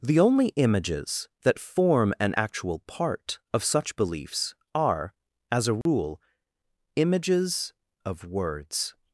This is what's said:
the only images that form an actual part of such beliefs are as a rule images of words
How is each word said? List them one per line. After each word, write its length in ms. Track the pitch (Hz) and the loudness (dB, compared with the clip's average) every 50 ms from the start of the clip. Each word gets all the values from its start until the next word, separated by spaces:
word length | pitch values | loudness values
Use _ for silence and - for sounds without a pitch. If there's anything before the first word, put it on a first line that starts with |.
| - | 2
the 160 | 120 156 160 | 4 4 6
only 280 | 185 233 262 269 262 - _ | 6 6 6 4 2 2 _
images 720 | - 135 117 104 98 85 87 80 73 71 - - - - _ _ _ _ | 2 4 4 4 2 0 -2 -4 -4 -4 -6 -8 -8 -10 _ _ _ _
that 160 | 131 - - | 0 0 0
form 560 | - - - - 185 180 156 123 110 101 - _ | -6 -4 0 2 4 6 6 4 4 2 2 _
an 140 | 104 101 - | 0 0 0
actual 460 | - 107 107 - - - 90 82 80 | 0 -2 -2 -6 -6 -4 -4 -4 -6
part 580 | _ - - - 175 156 92 - _ - - - _ _ | _ -16 -8 -6 -4 -4 -4 -6 _ -12 -12 -12 _ _
of 140 | - 113 - | -4 -2 -2
such 320 | - - 151 147 - - | 0 -2 -2 -2 -4 -2
beliefs 580 | - 107 87 85 76 69 - - - - - - _ _ _ _ | -2 -2 -2 -2 -8 -8 -8 -8 -8 -8 -8 -10 _ _ _ _
are 400 | 151 160 127 87 78 76 92 _ _ _ _ _ _ _ _ | 0 0 0 0 0 -4 -8 _ _ _ _ _ _ _ _
as 160 | 120 120 110 | -2 -2 0
a 60 | 120 110 | 0 -2
rule 480 | 107 - 170 156 110 78 76 78 - _ _ _ _ _ _ _ _ _ _ _ _ _ _ _ | 0 0 0 0 0 0 -4 -6 -10 _ _ _ _ _ _ _ _ _ _ _ _ _ _ _
images 760 | 147 156 175 185 185 170 185 185 180 185 180 175 - - - _ _ _ _ _ _ _ | 0 2 2 2 0 2 2 2 2 2 -2 -4 -6 -8 -10 _ _ _ _ _ _ _
of 180 | 98 92 80 - | -8 -8 -8 -10
words 720 | 87 90 98 92 82 76 73 76 _ - - - - - _ _ _ | -6 -4 -2 -2 -2 -4 -6 -10 _ -6 -6 -6 -6 -10 _ _ _